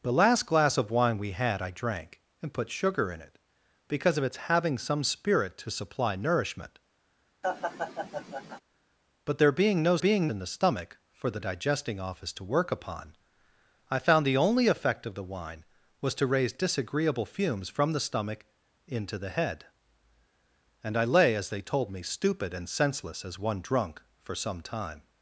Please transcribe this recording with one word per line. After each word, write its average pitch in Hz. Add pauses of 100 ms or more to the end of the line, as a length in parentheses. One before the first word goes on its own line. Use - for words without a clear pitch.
The 123
last 208
glass 156
of 107
wine 117
we 101
had 104
I 92
drank, 92 (180)
and 156
put -
sugar 165
in 80
it, - (500)
because 151
of 139
its -
having 165
some 147
spirit 131
to -
supply 110
nourishment; 107 (2500)
but 139
there 147
being 180
no 175
being 180
in 107
the 92
stomach 110 (100)
for -
the 101
digesting 101
office 92
to 98
work 143
upon, - (760)
I 131
found 156
the 131
only 233
effect 131
of 98
the 98
wine 82 (360)
was 135
to 139
raise 131
disagreeable 143
fumes 117
from 151
the 139
stomach 107 (400)
into 107
the 95
head; 107 (1160)
and 110
I 113
lay, 135
as 104
they 101
told 135
me, 92
stupid 139
and 90
senseless, 135
as 92
one 104
drunk, 98 (160)
for 92
some 92
time. 80 (200)